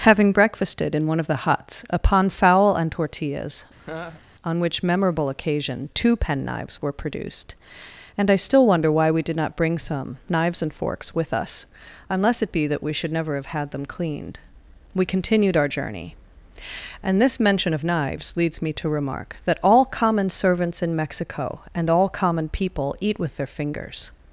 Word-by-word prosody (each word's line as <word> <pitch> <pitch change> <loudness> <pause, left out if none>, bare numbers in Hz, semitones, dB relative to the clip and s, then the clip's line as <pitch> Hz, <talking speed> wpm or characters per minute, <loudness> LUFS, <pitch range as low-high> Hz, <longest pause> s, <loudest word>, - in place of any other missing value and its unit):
Having 210 -2 +7
breakfasted 195 -5 +2
in 155 +1 0
one 160 +1 0
of 160 - -2
the 140 -8 -2
huts, - - -1
upon 190 +2 +3
fowl 190 +2 +6
and 165 -2 -1
tortillas, 150 -1 -5 0.8
on 165 0 -2
which 170 -1 -1
memorable 175 -5 +1
occasion 140 -1 -4
two 235 0 +4
penknives 145 -10 -5
were 145 - -2
produced 150 +1 -8 0.6
(and 205 0 +4
I - - +6
still 260 +7 +6
wonder 165 -6 +4
why 160 +1 +3
we 160 0 +1
did 165 0 -4
not 155 -1 -3
bring 165 0 0
some; 135 -4 -3
knives 170 0 0
and 155 -2 -3
forks - - -6
with 165 -2 -2
us, - - -3 0.4
unless 210 +6 +1
it 220 - -2
be 160 -4 0
that 150 0 -2
we 150 +2 -4
should 160 +1 -3
never 160 -2 -2
have 140 +2 -7
had 145 -2 -5
them 140 - -6
cleaned), 155 -1 -7 0.6
we 185 0 +2
continued 190 +1 +2
our 145 -2 +3
journey: 90 - -7 0.9
and 190 +1 +2
this 255 -1 +4
mention 195 -5 +3
of 155 - -4
knives 165 -5 -1
leads 170 -1 0
me 160 -1 -2
to 160 - -5
remark, 145 -3 -5
that 170 -3 0
all 225 +8 +8
common 220 -6 +1
servants 180 -1 +2
in 165 -1 -1
Mexico, 155 +1 -4 0.2
and 165 -1 -1
all 180 +4 +5
common 170 -4 -1
people, 155 -6 -4
eat 210 +1 -1
with 160 -6 -5
their 140 -1 -6
fingers! 150 - -6
165 Hz, 180 wpm, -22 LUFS, 150-190 Hz, 0.9 s, all